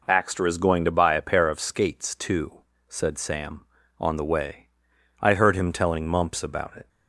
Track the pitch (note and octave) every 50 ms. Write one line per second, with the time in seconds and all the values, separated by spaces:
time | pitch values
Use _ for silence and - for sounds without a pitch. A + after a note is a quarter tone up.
0 | _ - F#2 F#2 F2+ - - - F#2 F2 E2+ E2+ F2+ F#2+ F#2 E2+ E2 E2+ E2 F2
1 | F2 E2 D#2 D#2 - - - F#2 E2+ D#2 D2+ - - - - - G#2 E2+ - _
2 | - - - _ - - G2 E2+ D2 - - - _ _ _ _ _ _ - -
3 | E2 D#2+ D2 - - - D#2+ D2 D2 D2+ D#2 D2+ _ _ _ _ _ _ _ _
4 | - E2 D#2+ D2+ D2 D2+ E2 D#2 C#2+ D2 - - _ _ _ _ _ _ _ _
5 | _ _ _ _ - G#2 G2+ F2+ A2 G#2 F#2 F#2 F2+ F2 E2+ - F#2+ E2+ E2 D#2+
6 | D#2+ D#2+ F2 F2 F2 E2 - - - D2 C#2+ C#2+ C#2+ - - - - _ _ _
7 | _